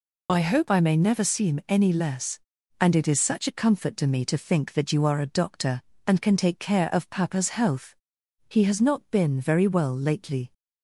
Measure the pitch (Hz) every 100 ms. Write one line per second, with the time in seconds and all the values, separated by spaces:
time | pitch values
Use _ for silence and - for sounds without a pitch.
0 | _ _ - 180 165 262 320 190 165 156
1 | 190 233 196 - 202 147 - 202 196 165
2 | 160 131 - - _ _ _ _ 180 170
3 | 151 143 - 330 - - 226 208 - 113
4 | 139 131 127 151 - 170 135 - 143 151
5 | 151 147 139 - - _ 139 127 _ -
6 | - 190 214 196 180 175 - 202 160 180
7 | - - 175 190 185 - 233 131 - _
8 | _ _ _ _ _ 226 196 202 247 285
9 | _ 208 165 135 131 160 196 180 139 127
10 | 143 151 - 131 123 _ _ _